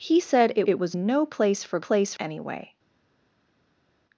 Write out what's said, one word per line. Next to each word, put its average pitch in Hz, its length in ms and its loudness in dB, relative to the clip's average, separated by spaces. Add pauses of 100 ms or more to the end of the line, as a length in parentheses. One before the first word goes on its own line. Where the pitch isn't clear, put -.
He 320 180 4
said 240 360 4
it 202 120 2
it 190 120 2
was 175 160 -2
no 226 360 0
place 208 360 0
for - 160 -6
place, 202 420 0
anyway. 156 540 -10 (1400)